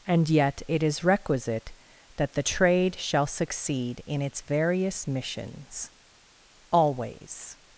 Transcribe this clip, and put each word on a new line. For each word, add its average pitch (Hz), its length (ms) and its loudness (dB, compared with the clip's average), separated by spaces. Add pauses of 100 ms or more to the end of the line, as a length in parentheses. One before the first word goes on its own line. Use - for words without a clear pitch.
And 170 240 4
yet 147 380 4
it 156 160 0
is 151 200 0
requisite 135 680 0 (460)
that 147 160 -2
the 143 100 -2
Trade 180 580 2
shall 147 280 0
succeed 127 800 -4
in 143 160 -2
its - 200 -4
various 175 640 0
missions. - 840 -6 (840)
Always. 143 840 -2 (180)